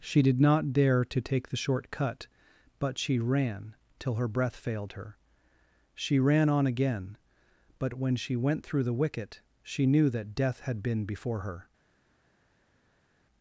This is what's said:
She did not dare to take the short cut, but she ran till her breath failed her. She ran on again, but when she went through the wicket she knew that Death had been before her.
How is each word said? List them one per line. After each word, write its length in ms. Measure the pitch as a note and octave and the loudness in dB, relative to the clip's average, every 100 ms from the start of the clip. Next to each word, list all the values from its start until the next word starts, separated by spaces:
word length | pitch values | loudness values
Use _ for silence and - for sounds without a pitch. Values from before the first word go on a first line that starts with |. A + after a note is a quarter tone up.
She 200 | - D3+ | 2 4
did 180 | C3+ B2+ | 4 6
not 320 | D3 D3+ D3+ | 4 4 2
dare 320 | C3 C#3 B2+ | 2 4 4
to 160 | B2 C3 | 2 -2
take 280 | - C3 - | -2 -4 -4
the 120 | B2 | -6
short 300 | - B2+ - | -2 -2 -4
cut, 340 | - C3+ - - _ _ _ _ _ | -6 -4 -6 -18 _ _ _ _ _
but 180 | C#3 A#2+ | -6 -4
she 220 | - B2+ | -2 0
ran 560 | A#2 C#3 B2+ G2+ G#2 - _ _ | 2 0 0 -4 -12 -18 _ _
till 160 | C3+ | -4
her 120 | A2+ A#2+ | -2 -2
breath 280 | A2 B2+ | -2 -2
failed 380 | - - G#2+ G#2 | -4 -6 -6 -8
her. 220 | - G#2 - _ _ _ _ _ _ _ | -12 -16 -18 _ _ _ _ _ _ _
She 240 | - - C#3 | -10 0 2
ran 320 | C3 D3+ D3+ | 4 4 4
on 160 | D3 | 4
again, 520 | C#3 A#2+ C3+ G#2+ F#2+ G#2 _ _ _ _ _ _ | 2 2 0 -2 -8 -14 _ _ _ _ _ _
but 160 | C3 | -6
when 220 | B2 C3 | -2 -2
she 200 | B2 - | -2 -2
went 280 | B2 C3+ D#3 | 0 0 -2
through 220 | - C#3+ | -2 -2
the 120 | B2 A#2+ | 0 0
wicket 440 | D3+ - G#2 - _ _ | -2 -4 -12 -16 _ _
she 260 | - - C3 | -10 0 4
knew 220 | D3 D3 | 6 4
that 280 | A#2 G#2 G#2 | 0 -6 -2
Death 240 | C3+ - | -2 -2
had 200 | - A2+ | -6 -4
been 220 | A2+ A2 | -2 -2
before 380 | G#2 G#2 B2 A2 | -2 -6 -4 -4
her. 260 | G2 F2 - _ _ _ _ _ _ _ _ _ _ _ _ _ _ _ _ _ | -6 -10 -14 _ _ _ _ _ _ _ _ _ _ _ _ _ _ _ _ _